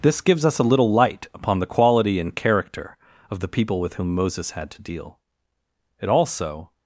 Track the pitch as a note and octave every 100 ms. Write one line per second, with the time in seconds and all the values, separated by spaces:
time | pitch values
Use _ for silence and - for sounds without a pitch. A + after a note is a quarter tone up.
0 | C#3+ - - E3+ D#3 - A#2 C3 A2+ G#2+
1 | G#2+ - - - - F#2+ F#2 - A#2+ A#2
2 | G#2 F#2+ E2+ - A2+ G#2 - - - -
3 | _ _ _ G2 F#2 - A2 F#2 F2 -
4 | F2+ F2 F#2 - E2 - D#2 - - E2
5 | - _ _ _ _ _ _ _ _ _
6 | F#2+ C3+ E3+ - D#2+ D2+ - _